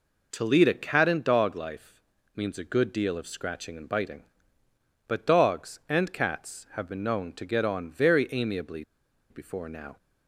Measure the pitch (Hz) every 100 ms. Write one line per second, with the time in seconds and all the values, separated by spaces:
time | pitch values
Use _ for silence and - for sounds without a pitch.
0 | _ _ _ - 113 147 147 - - 147
1 | 160 170 131 120 104 87 80 78 - _
2 | _ _ _ - 104 92 82 123 123 110
3 | 101 85 - - 92 85 - 82 78 104
4 | 95 73 _ _ _ _ _ _ _ _
5 | - 110 - 170 123 85 - - _ 151
6 | 180 - 101 76 - - - - 90 95
7 | 107 110 87 82 95 113 110 95 82 -
8 | 151 160 127 127 113 95 80 80 78 _
9 | _ _ _ - - 95 80 80 73 -
10 | _ _